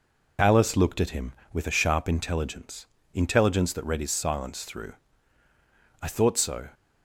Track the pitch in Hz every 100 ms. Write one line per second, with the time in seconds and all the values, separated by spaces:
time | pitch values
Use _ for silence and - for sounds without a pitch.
0 | _ _ _ - 101 110 107 98 90 -
1 | 87 71 62 - _ 85 80 - 82 78
2 | - 82 - 82 76 - - - - _
3 | _ 95 90 120 107 95 90 - 78 78
4 | 76 - 80 73 65 - - - 52 -
5 | _ _ _ _ _ _ _ _ _ _
6 | 82 - 117 - - 62 69 _ _ _